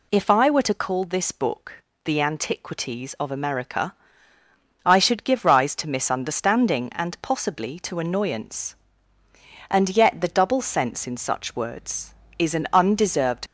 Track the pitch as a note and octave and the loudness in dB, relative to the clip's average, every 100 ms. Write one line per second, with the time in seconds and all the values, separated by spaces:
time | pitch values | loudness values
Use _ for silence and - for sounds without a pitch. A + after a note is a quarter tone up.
0 | _ G3+ - G#3 B3 G3 - G3+ - F3+ | _ 0 4 4 6 4 0 -2 -2 -4
1 | F3+ F#3 - - B2+ - - - _ _ | -2 -4 -4 -4 -4 -4 -14 -20 _ _
2 | - D3+ D3 D#3 - - - - - A#2+ | -2 0 0 -2 -6 -6 -6 -8 -8 -8
3 | C3 - C#3+ C#3 C#3+ C3+ B2+ - D#3 _ | -10 -8 -6 -4 -4 -4 -4 -4 -4 _
4 | _ _ _ _ _ _ _ _ E3+ F#3+ | _ _ _ _ _ _ _ _ 4 4
5 | - A3+ - B3+ F3 C3+ C#3+ - D#3+ C3 | 4 0 0 2 6 6 4 -4 -4 -4
6 | - B2+ C3 - G3 A#3 A#3 C3+ B2 - | -2 -2 -2 0 2 4 2 0 -2 -6
7 | E3+ - - C4 - D3 A2+ E3 - F3 | -6 -8 -4 -2 -2 -6 -10 -8 -8 -6
8 | E3 F#3+ G3+ A2+ - - - - _ _ | -2 -2 -2 -4 -8 -10 -12 -14 _ _
9 | _ _ _ _ - - - G3 F#3+ G3 | _ _ _ _ -20 -20 -2 0 2 4
10 | A3+ E3 F3 - F#3 C4 - E3 B2 - | 4 4 0 2 2 0 -2 -2 -2 -4
11 | - B2 - - - - A2+ - - - | -8 -8 -4 -4 -4 -6 -6 -8 -10 -10
12 | - - - - E3 D#3+ - F#3 F#3 G#3 | -12 -20 -20 -4 -2 -2 4 4 4 2
13 | G#3 D3+ B2+ A#2+ - | 2 2 0 -2 -8